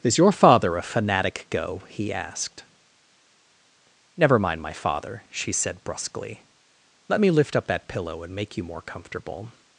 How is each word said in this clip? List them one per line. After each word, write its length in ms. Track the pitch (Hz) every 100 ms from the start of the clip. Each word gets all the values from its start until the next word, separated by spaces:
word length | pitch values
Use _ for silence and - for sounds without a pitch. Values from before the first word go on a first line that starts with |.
Is 140 | - 123
your 140 | 190
father 460 | - 180 117 92 85
a 40 |
fanatic?" 640 | - 120 104 95 95 - -
go 340 | 85 82 90 -
he 240 | - 104
asked. 520 | 98 82 - - - - _ _ _ _ _ _ _ _ _ _ _ _ _ _
"Never 240 | - 151 120
mind 220 | 92 80
my 120 | 78
father," 500 | - - 73 - - -
she 220 | - -
said, 320 | - - 95
brusquely." 600 | - 76 - - 107 110 _ _ _ _ _ _ -
Let 120 | 214
me 120 | 202
lift 240 | 156 139
up 120 | 127 -
that 200 | 87 -
pillow 360 | 104 82 80
and 100 | 85
make 220 | 95 104
you 80 | -
more 180 | 85 82
comfortable." 680 | - 92 - - - 82 117 _ _